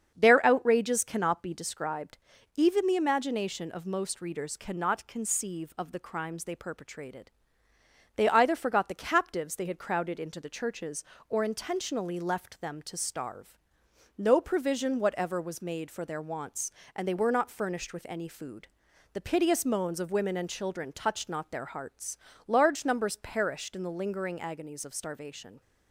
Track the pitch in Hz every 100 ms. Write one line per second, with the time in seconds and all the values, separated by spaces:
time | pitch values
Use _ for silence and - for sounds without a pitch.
0 | _ - 220 254 247 254 240 233 233 240
1 | - 214 170 170 185 160 170 - 156 151
2 | 151 - _ - _ - 330 392 381 370
3 | 302 277 269 226 196 - 165 170 180 190
4 | 196 - 175 151 151 - - 175 175 220
5 | - 233 220 - 202 175 165 - 165 180
6 | - 170 160 165 - 170 180 156 - -
7 | 135 127 - _ _ _ _ _ _ _
8 | _ - 214 226 254 330 254 214 190 -
9 | - 339 359 180 156 - 180 170 - 175
10 | 170 165 160 165 147 - 233 226 160 147
11 | - - _ 220 214 220 - 370 - 262
12 | 175 175 175 185 - - 165 147 - 170
13 | - 160 123 101 101 _ _ _ _ _
14 | _ - 208 285 339 359 269 262 262 262
15 | 202 - 180 180 170 165 175 165 156 -
16 | 165 156 156 160 147 - - - - -
17 | 185 180 226 240 - - 196 175 - 170
18 | - 170 165 - 147 113 - _ _ _
19 | _ 196 - 349 330 339 262 214 180 170
20 | 170 202 196 180 175 - 190 180 139 -
21 | 214 - - 156 - 139 131 143 135 _
22 | - - - - - 233 311 285 269 247
23 | 214 - - 220 190 143 - 185 180 170
24 | 196 196 185 175 165 160 156 147 143 -
25 | 160 147 147 - 185 113 _ _ _